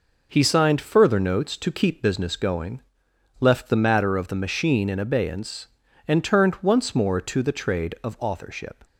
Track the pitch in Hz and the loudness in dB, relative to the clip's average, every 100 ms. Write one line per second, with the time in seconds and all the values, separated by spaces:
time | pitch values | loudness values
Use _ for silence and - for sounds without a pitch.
0 | _ _ _ 147 135 165 156 147 - 214 | _ _ _ 0 2 4 4 2 2 6
1 | 190 104 92 95 131 - 180 - 190 - | 6 4 2 0 -2 -6 -6 0 0 2
2 | 110 92 90 - 101 85 85 127 _ _ | -2 -2 -6 -4 -2 -2 -6 -10 _ _
3 | _ _ _ _ 127 123 - 113 110 110 | _ _ _ _ 2 2 0 0 2 2
4 | 101 95 95 95 95 - 165 123 98 95 | 2 -2 -4 -6 -4 -2 0 0 0 -4
5 | 107 135 82 90 - - - _ _ _ | -4 -2 -4 -6 -10 -14 -18 _ _ _
6 | - 156 - 202 196 175 185 240 - 131 | -2 -2 2 2 2 2 0 0 0 -2
7 | 98 92 - 131 127 - - 90 82 - | 0 -2 -2 -2 -2 -4 -4 -4 -4 -6
8 | 117 - 113 95 - - - - - | -10 -6 -8 -8 -12 -14 -14 -16 -20